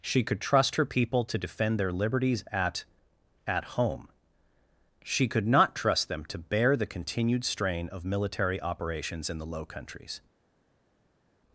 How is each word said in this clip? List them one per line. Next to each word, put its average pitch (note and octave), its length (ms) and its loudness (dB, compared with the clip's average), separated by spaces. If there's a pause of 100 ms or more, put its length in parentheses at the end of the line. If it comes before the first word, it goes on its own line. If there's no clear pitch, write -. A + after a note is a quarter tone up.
She - 220 2
could G#2+ 180 -2
trust - 340 4
her D#3 100 4
people B2 400 2
to - 120 -2
defend G#2+ 420 0
their F#2+ 120 2
liberties A#2 600 2
at F#2 340 0 (600)
at F2+ 200 -2
home; G2 440 -2 (960)
she - 240 0
could G#2+ 200 0
not D3 280 4
trust - 320 0
them D#2 180 -6
to - 120 -8
bear A#2 380 2
the A2+ 100 -2
continued A#2+ 580 -2
strain F2 460 -2
of F2 160 -8
military G2 580 0
operations E2 680 -4
in E2 80 -4
the D#2 80 -6
Low D#2+ 200 -6
Countries. - 560 -12 (1300)